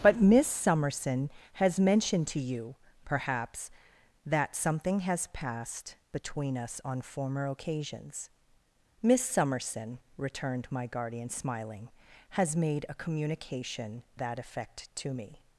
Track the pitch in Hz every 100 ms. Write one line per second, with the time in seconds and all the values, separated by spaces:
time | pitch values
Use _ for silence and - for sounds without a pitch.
0 | 208 240 196 240 302 - 196 160 143 -
1 | 143 127 143 - - - 190 180 190 214
2 | - 185 151 156 127 123 113 131 - _
3 | - 139 - 127 117 - - - - _
4 | _ _ 147 156 143 - 165 156 185 196
5 | 180 175 - - 131 117 113 - - -
6 | _ 147 - 151 139 131 120 - 139 131
7 | - - 135 139 139 135 - 156 143 113
8 | 143 - - _ _ _ _ _ _ _
9 | 220 254 - - 143 127 - 110 110 123
10 | _ - 135 - 139 127 120 135 123 123
11 | 117 117 120 - 139 113 110 104 117 -
12 | - - _ - 170 156 160 147 - 143
13 | - 156 151 160 - 127 123 - 110 117
14 | - - 123 120 117 - 110 - - -
15 | 143 127 104 - _